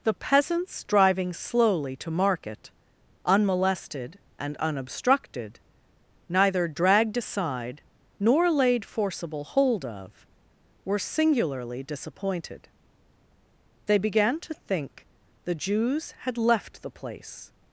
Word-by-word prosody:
The 220 - +2
peasants 340 +6 +1
driving 190 -3 +4
slowly 180 - +1
to 165 - -8
market, 170 - -1 0.5
unmolested 185 -5 +1 0.2
and 145 +1 -5
unobstructed, 140 - -1 0.7
neither 185 -1 +3
dragged 200 +8 +3
aside 140 - -3 0.4
nor 275 +12 +4
laid 250 -8 +3
forcible 170 -8 -4
hold 250 - +2
of, 100 -6 -11 0.6
were 200 +2 0
singularly 140 - 0
disappointed. 170 +5 -7 1.2
They 210 0 +5
began 215 - +2
to 315 - -8
think 180 - -6 0.4
the 175 -1 -2
Jews 225 - -1
had 255 -1 -4
left 230 -1 +1
the - - -8
place. - - -11
195 Hz, 100 wpm, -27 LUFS, 155-230 Hz, 1.2 s, They